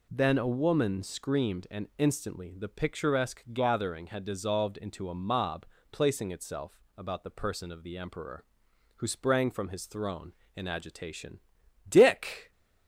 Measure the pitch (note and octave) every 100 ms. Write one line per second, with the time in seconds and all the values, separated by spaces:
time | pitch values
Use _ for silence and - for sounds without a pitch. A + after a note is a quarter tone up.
0 | _ A#2 C3+ C#3 B2 B2 D#3+ E3 A2 F#2+
1 | F#2 - - C#3 A#2+ F2+ - G#2 G2+ -
2 | D3 - G#2+ F2+ F2 F#2 G#2 - D#3 -
3 | D#3 C3+ B2+ - - A#2 B2 A#2 G2 D#2+
4 | E2+ G#2 F#2+ F#2+ G#2 G#2+ G#2+ G2+ G#2 -
5 | F#2 F2 G2 B2 F#2 E2 - _ _ -
6 | D3 C3+ G2 F2 - D#2 D2 _ _ -
7 | F#2+ F2+ F2+ - G#2 F#2 F2 E2+ E2+ F2+
8 | F#2 F2+ D2+ C2 _ _ _ _ _ _
9 | A#2 - C3 C3 B2+ - G2 F2+ - G#2+
10 | G2+ E2+ F2 _ _ - F#2 E2+ D#2+ -
11 | E2+ - - - _ _ _ _ - F3+
12 | B3+ - - - - _ _ _